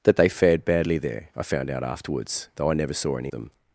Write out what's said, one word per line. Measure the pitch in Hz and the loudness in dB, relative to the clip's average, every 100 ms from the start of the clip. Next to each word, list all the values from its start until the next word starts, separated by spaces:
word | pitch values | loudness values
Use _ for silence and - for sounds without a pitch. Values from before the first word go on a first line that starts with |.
That | - | 6
they | 98 90 | 6 4
fared | - 90 82 | 6 4 4
badly | - 85 82 82 | 2 0 2 -2
there, | 71 55 - - | -2 -8 -10 -10
I | |
found | - 71 65 | -4 -4 -4
out | 65 | -4
afterwards, | 64 67 - 69 50 - - | -6 -8 -6 -6 -6 -10 -10
though | - 73 | -4 -2
I | |
never | 78 76 | 0 -2
saw | - 73 65 | -4 -4 -4
any | 67 | -6
them. | 58 58 _ _ | -10 -14 _ _